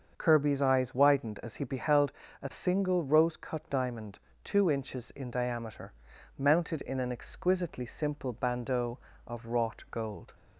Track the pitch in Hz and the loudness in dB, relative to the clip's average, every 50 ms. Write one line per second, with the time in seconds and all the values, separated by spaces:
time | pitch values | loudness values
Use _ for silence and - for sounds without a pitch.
0 | _ _ - _ - 170 156 151 139 147 143 135 139 131 131 131 127 - - 127 | _ _ -16 _ 4 4 4 6 4 2 0 2 4 4 4 2 2 0 2 4
1 | 139 143 143 135 - 110 104 - - 113 - - 143 - 139 123 - - 147 143 | 6 6 6 4 0 -6 -8 -6 -8 -8 -6 -6 -4 -4 -4 -4 0 2 4 4
2 | 143 139 - - - - - - - 139 - - - 185 180 196 196 180 185 180 | 4 2 -2 -14 -20 -20 -18 -10 -6 -4 -2 0 2 2 2 0 0 0 0 0
3 | 151 131 151 156 165 170 - - - - - 151 - - 147 131 127 127 120 117 | 2 4 4 4 4 4 0 -6 -8 -8 -8 -8 -4 -2 -2 -2 0 -2 -4 -6
4 | 110 104 98 - _ _ _ _ _ - - 202 202 175 143 139 135 - - 127 | -8 -10 -12 -14 _ _ _ _ _ 0 0 2 2 2 2 0 -2 -4 -6 -6
5 | - - - - 135 123 117 127 123 123 120 117 117 110 - - 107 101 - - | -8 -8 -8 -8 -8 -4 -2 -2 -2 -2 -2 -4 -6 -8 -10 -10 -14 -14 -16 -20
6 | - - - - - - - - 135 143 151 175 165 - 165 147 - - 135 131 | -20 -20 -20 -20 -20 -20 -8 0 4 4 4 4 4 0 -4 -6 -4 -4 -2 -2
7 | 127 123 123 - - - - - - 180 190 175 180 165 - - 127 - - - | -2 -2 -4 -6 -4 -6 -6 0 2 2 2 2 0 -6 -4 -8 -6 -4 -2 -2
8 | 156 147 147 - - 131 113 - 127 123 123 123 120 120 127 123 120 120 120 - | -2 -2 -2 -2 -6 -6 -4 -2 -2 -2 -2 -2 -2 -2 0 0 0 -2 -4 -8
9 | - - - - - - 120 117 117 113 117 120 117 113 110 - - _ - 117 | -14 -20 -20 -20 -10 -10 -10 -8 -6 -2 0 0 0 0 -4 -10 -16 _ -6 -4
10 | 113 110 101 85 113 - - - - - _ | -4 -4 -6 -10 -12 -16 -20 -20 -20 -20 _